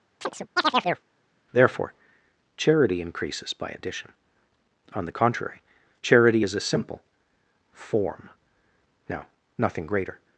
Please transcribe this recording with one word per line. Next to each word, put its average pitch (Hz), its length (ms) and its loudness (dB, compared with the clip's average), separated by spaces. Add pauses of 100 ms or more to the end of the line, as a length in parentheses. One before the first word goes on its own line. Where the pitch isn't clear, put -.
(1500)
Therefore - 420 4 (640)
charity 120 440 2
increases - 520 -8
by - 160 -10
addition. - 420 -12 (840)
On 92 120 -4
the 82 60 -10
contrary, - 500 -2 (400)
Charity 117 420 6
is 98 120 -2
a 101 60 -2
simple - 420 -4 (720)
form. - 560 -4 (800)
Now 78 200 -10 (300)
nothing 104 280 -2
greater 95 380 -6 (140)